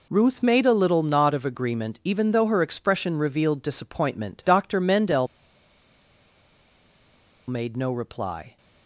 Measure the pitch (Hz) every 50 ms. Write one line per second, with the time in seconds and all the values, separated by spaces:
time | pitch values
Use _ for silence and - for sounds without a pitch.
0 | _ _ 156 196 226 262 - - - 240 233 254 247 262 233 208 185 170 175 165
1 | 160 151 147 143 147 147 143 139 123 139 120 - 127 120 117 113 110 110 110 -
2 | _ 185 202 196 220 220 214 226 226 220 220 185 165 - - - _ 202 196 -
3 | - 180 165 151 151 147 131 156 156 156 151 139 - 147 131 - 113 _ - -
4 | 160 139 - 104 107 98 87 - _ 185 180 196 - _ - 190 180 185 190 214
5 | 220 175 160 131 127 127 _ _ _ _ _ _ _ _ _ _ _ _ _ _
6 | _ _ _ _ _ _ _ _ _ _ _ _ _ _ _ _ _ _ _ _
7 | _ _ _ _ _ _ _ _ _ - 127 120 117 120 110 123 131 131 127 120
8 | 113 _ - - 107 92 85 80 - - _ _ _ _ _ _ _